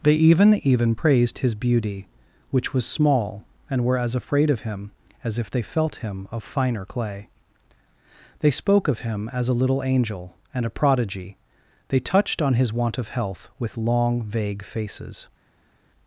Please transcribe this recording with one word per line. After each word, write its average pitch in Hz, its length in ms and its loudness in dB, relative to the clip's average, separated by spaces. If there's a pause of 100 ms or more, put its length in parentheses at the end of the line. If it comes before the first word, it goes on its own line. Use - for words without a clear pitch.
They 151 100 6
even 165 500 6
even 120 320 4
praised 123 460 2
his 113 180 0
beauty, 107 520 -2 (420)
which - 220 -2
was 127 140 0
small, 117 560 0 (260)
and 127 140 -2
were 127 160 0
as 120 160 -2
afraid 147 340 0
of 123 120 0
him 101 320 -8 (320)
as 113 140 -2
if 117 120 -6
they 123 120 -2
felt 160 340 -2
him 95 340 -8
of 113 140 -8
finer 120 400 -2
clay. 104 480 -8 (1080)
They 151 100 4
spoke 196 380 2
of 127 120 -2
him 113 320 -4
as 123 160 -2
a 127 60 2
little 131 280 0
angel 113 540 -2 (180)
and 123 120 -2
a 113 40 -4
prodigy, 107 680 -2 (500)
they 131 120 2
touched - 420 0
on 135 120 2
his 117 180 2
want 117 260 -2
of 117 120 -6
health 101 380 -6 (100)
with 117 200 -6
long 120 440 0
vague 104 420 -4
faces. 92 640 -8 (800)